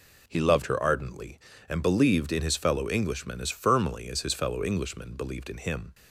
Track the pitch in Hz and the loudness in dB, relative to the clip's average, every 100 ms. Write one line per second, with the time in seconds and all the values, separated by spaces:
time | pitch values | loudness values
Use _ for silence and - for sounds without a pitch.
0 | - - _ 82 80 82 - - 76 71 | -20 -20 _ 2 6 6 4 0 2 2
1 | 64 - 57 - - - - 82 90 95 | -2 -10 -12 -14 -20 -20 -6 0 2 4
2 | 139 87 76 80 78 - 82 69 62 104 | 4 4 2 -2 0 0 2 2 0 -2
3 | 92 64 - 62 64 - - 127 85 58 | -2 -4 -8 -8 -8 0 4 4 2 -4
4 | 60 62 71 - 65 62 53 95 64 - | -6 -6 -4 -2 -2 -2 -2 -2 -2 -8
5 | 64 64 67 65 - - - 67 58 - | -10 -8 -6 -8 -10 -8 -6 -6 -8 -16
6 | - | -20